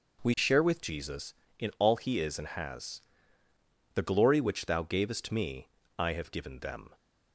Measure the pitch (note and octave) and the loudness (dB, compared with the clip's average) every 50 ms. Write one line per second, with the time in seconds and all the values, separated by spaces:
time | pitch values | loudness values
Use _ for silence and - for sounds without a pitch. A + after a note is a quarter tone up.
0 | _ _ _ - - A#2+ A#2+ - - - C3+ D3 D#3+ E3+ E3 E3 - - D#2+ D2 | _ _ _ -2 0 2 2 2 4 6 6 6 6 4 2 0 -4 -8 -6 -6
1 | C#2 D2 C#2 C#2+ - - - _ _ _ _ - - - - _ G#2 G#2+ A#2 A2+ | -6 -8 -8 -10 -10 -14 -16 _ _ _ _ -6 -6 -6 0 _ 4 6 6 4
2 | - B2+ B2+ F#2 D#2+ D2+ D2 - D2+ - - - D#2+ C#2 B1+ B1 - - - - | 0 -2 -2 0 -2 -2 -4 -6 -8 -8 -8 -8 -8 -8 -8 -12 -12 -12 -14 -14
3 | _ _ _ _ _ _ _ _ _ _ _ _ _ _ _ _ _ _ _ - | _ _ _ _ _ _ _ _ _ _ _ _ _ _ _ _ _ _ _ -4
4 | - - F#2+ G2 A2 C3 D3 D3+ C3 - - - - - E2+ E2 D#2+ - F#2 F#2 | -2 2 4 6 6 6 6 4 2 0 -2 -4 -4 -2 -2 -2 0 0 0 0
5 | G2+ G#2+ A#2 - - - A2 A2+ G2 D2 C2 C2 - _ _ _ _ _ _ - | 0 -2 -4 -8 -6 -4 -4 -2 -2 -4 -6 -10 -14 _ _ _ _ _ _ -2
6 | F2 E2+ E2 E2+ D#2+ - - E2 D2+ C#2+ C2 B1 - C#2 B1+ A1+ G1+ - - _ | -2 -2 -2 -4 -6 -6 -8 -10 -8 -8 -12 -10 -10 -10 -10 -10 -16 -20 -20 _
7 | _ _ _ _ _ _ | _ _ _ _ _ _